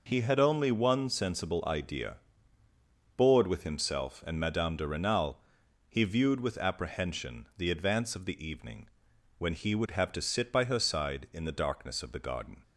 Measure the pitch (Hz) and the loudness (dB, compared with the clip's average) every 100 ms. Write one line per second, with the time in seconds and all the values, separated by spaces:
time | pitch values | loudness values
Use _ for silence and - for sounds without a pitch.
0 | - 127 117 139 143 156 143 110 123 131 | 0 0 2 4 4 4 2 4 4 2
1 | 131 - 95 87 82 85 80 78 71 69 | 0 -2 -2 -2 -2 -2 0 -2 -2 -6
2 | 53 52 _ _ _ _ _ _ _ _ | -6 -10 _ _ _ _ _ _ _ _
3 | _ - 127 131 92 87 - 71 - 71 | _ 4 8 8 6 0 -2 -4 -2 -2
4 | 67 - 82 80 82 82 82 80 76 76 | -4 -8 -6 -2 0 0 -2 -2 -4 -2
5 | 98 107 76 65 _ _ _ _ _ 113 | 0 2 0 -6 _ _ _ _ _ 0
6 | 107 113 135 131 120 - 92 - 87 - | 2 4 2 2 -2 0 -2 -2 -6 -2
7 | 90 80 64 58 - - 87 82 98 110 | -4 -4 -8 -12 -16 -2 0 2 2 0
8 | 113 - 92 - 78 76 - 57 - _ | -2 -6 -6 -6 -8 -8 -10 -14 -18 _
9 | _ _ _ _ 87 82 104 107 113 - | _ _ _ _ -2 0 0 2 0 2
10 | 92 - - - 120 131 123 123 - 80 | 0 0 -2 -2 0 0 0 0 0 0
11 | 71 69 69 82 80 76 73 69 64 - | -2 -6 -10 -6 -6 -2 -2 -2 -6 -8
12 | 60 69 65 64 52 50 _ | -8 -8 -6 -8 -8 -16 _